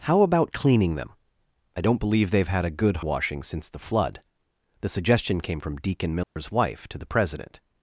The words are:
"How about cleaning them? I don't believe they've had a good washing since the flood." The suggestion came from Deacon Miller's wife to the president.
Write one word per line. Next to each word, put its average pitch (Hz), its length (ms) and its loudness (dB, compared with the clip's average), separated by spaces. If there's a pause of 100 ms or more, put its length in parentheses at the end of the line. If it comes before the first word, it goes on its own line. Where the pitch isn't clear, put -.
"How 190 180 4
about 170 280 2
cleaning 107 440 4
them? 67 160 -8 (640)
I 90 60 -4
don't 117 180 2
believe 104 320 2
they've 95 240 2
had 87 100 0
a 85 60 -2
good 87 340 0
washing 71 420 -4
since - 260 -8
the - 140 -16
flood." 90 380 -2 (640)
The 104 60 -4
suggestion 98 520 0
came 82 180 -6
from 71 200 -8
Deacon 87 360 -4
Miller's 85 380 -6
wife 104 360 -2
to - 100 -14
the - 120 -14
president. 95 500 -2 (220)